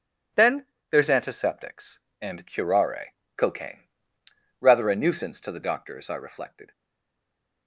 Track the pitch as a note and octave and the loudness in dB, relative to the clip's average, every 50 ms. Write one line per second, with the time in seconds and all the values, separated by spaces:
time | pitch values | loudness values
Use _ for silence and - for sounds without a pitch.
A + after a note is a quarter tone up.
0 | _ _ _ _ _ _ _ - A3 A#3+ C4+ C#4+ - _ _ _ _ _ - D3 | _ _ _ _ _ _ _ 6 6 6 4 0 -8 _ _ _ _ _ 2 4
1 | C#3 D3 C#3 B2 - C3+ B2 - - F#2 - _ - - - - - - - _ | 4 4 2 0 0 -2 -6 -2 -2 -2 -2 _ -16 -18 -16 -10 -10 -10 -10 _
2 | _ _ _ _ G#2+ G2 F2+ E2+ - - - - F#2 E2+ F#2+ G#2 F#2 C#2 G#1 G1+ | _ _ _ _ -10 -10 -10 -10 -14 -10 -6 -4 -2 2 2 2 2 0 -2 -10
3 | G1+ - _ _ _ _ _ - B2+ G#2 - - - - - _ _ _ _ _ | -12 -16 _ _ _ _ _ -2 -2 -2 -2 -6 -12 -14 -14 _ _ _ _ _
4 | _ _ _ _ _ - _ _ _ _ _ _ B2+ C3 B2 A#2 A2 G#2+ G2 G2+ | _ _ _ _ _ -20 _ _ _ _ _ _ 6 6 6 6 4 0 0 2
5 | C3+ E3+ D#3+ - - E2+ - - - G#2+ F2 E2+ - E2+ D#2+ - _ - C#2 C2 | 0 0 0 -2 -6 -8 -8 -10 -10 -10 -10 -6 -4 -4 -6 -6 _ -16 -12 -10
6 | - - E2+ C2+ C2+ C#2+ - - - - _ _ - - _ _ _ _ _ _ | -8 -8 -8 -8 -10 -14 -12 -12 -12 -12 _ _ -20 -20 _ _ _ _ _ _
7 | _ _ _ _ _ _ _ _ _ _ _ _ _ | _ _ _ _ _ _ _ _ _ _ _ _ _